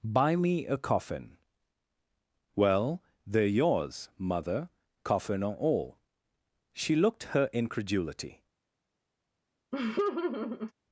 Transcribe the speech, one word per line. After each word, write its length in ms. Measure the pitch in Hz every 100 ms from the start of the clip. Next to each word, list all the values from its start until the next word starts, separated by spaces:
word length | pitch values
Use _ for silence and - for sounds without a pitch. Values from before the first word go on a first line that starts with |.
"Buy 320 | 113 113 143
me 300 | 175 175 175
a 120 | - 135
coffin." 600 | - 104 - 71 57 - _ _ _ _ _ _ _ _ _ _ _
"Well, 480 | - 101 98 123 170 _ _
they're 200 | - 107
yours, 640 | 104 104 165 104 71 - - -
mother, 520 | 92 87 85 107 175 _ _ _
coffin 380 | - 101 - 98
or 120 | 101 104
all." 420 | 160 117 64 - _ _ _ _ _ _ _
She 240 | - - 156
looked 280 | 208 - -
her 160 | 143 139
incredulity. 880 | 120 117 - 98 98 80 - 71 - _ _ _ _ _ _ _ _ _ _ _ _ _ 277 226 277 403 311 339 226 220 233 220 _ _